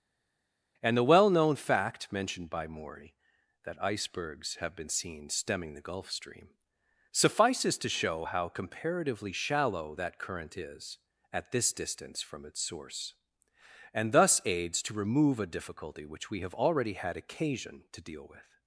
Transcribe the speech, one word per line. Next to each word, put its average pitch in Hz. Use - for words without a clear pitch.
And 117
the 123
well 185
known 156
fact 110
mentioned 92
by 80
Maury, 73
that 85
icebergs 92
have 85
been 78
seen 76
stemming 85
the 73
Gulf 90
Stream, -
suffices 208
to 117
show 82
how 90
comparatively 127
shallow 95
that 87
current 85
is 73
at 90
this 120
distance -
from 73
its 76
source, -
and 110
thus 180
aids 87
to -
remove 120
a 101
difficulty 80
which 78
we 101
have 92
already 123
had 85
occasion -
to -
deal 76
with. -